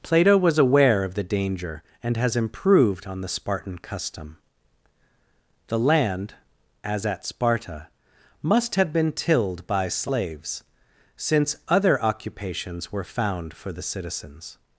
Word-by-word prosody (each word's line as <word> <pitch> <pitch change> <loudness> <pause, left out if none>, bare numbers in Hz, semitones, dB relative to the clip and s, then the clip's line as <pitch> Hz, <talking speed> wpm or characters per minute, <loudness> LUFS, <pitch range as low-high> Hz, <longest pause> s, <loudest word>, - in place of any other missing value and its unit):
Plato 175 +4 +6
was 175 -5 +4
aware 135 -7 +6
of 95 -1 -5
the 100 +1 -2
danger, 90 -5 -4 0.2
and 120 0 -2
has 125 0 +1
improved 110 - +3
on 95 -1 -7
the 95 - -6
Spartan 95 0 -4
custom. 75 -2 -8 1.3
The 115 - -1
land, 115 -7 +2 0.5
as 105 0 -3
at 105 -5 -3
Sparta, 105 -11 -2 0.5
must 230 +8 +2
have 190 -5 +3
been 160 -1 +2
tilled 100 - 0
by 95 -3 0
slaves, 80 -2 -3 0.5
since 150 -1 +1
other 190 - +4
occupations 95 -5 -4
were 100 -3 -5
found 90 -6 -4
for - - -10
the - - -10
citizens. 75 +3 -7
105 Hz, 130 wpm, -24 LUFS, 90-145 Hz, 1.3 s, Plato